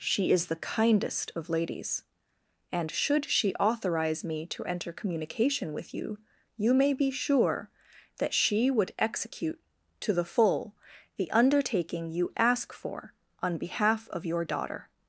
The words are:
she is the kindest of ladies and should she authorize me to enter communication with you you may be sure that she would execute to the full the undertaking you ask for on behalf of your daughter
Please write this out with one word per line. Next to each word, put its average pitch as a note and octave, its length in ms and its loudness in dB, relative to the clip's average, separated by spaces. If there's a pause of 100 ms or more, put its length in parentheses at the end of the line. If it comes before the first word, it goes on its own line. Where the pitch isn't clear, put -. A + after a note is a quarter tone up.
she - 280 0
is F3+ 160 4
the - 180 -6
kindest - 680 2
of E3 120 -6
ladies - 580 -4 (680)
and D3 180 -2
should D4 340 0
she - 340 0
authorize E3+ 680 0
me D#3+ 240 -4
to - 180 -8
enter F3 260 -4
communication E3+ 840 -2
with - 200 -8
you - 240 -4 (400)
you A3 160 2
may C4+ 180 4
be C4+ 200 2
sure A#3+ 580 0 (480)
that - 160 -2
she A#3 380 2
would A3 260 0
execute - 640 -4 (380)
to - 120 -2
the E3+ 140 2
full G3+ 480 2 (440)
the F#3 120 -2
undertaking A#3 800 2
you E3+ 260 -2
ask A#3+ 380 0
for - 400 -8 (300)
on F3 160 -2
behalf G#3+ 500 0
of E3+ 160 -6
your E3+ 180 0
daughter - 480 -4 (180)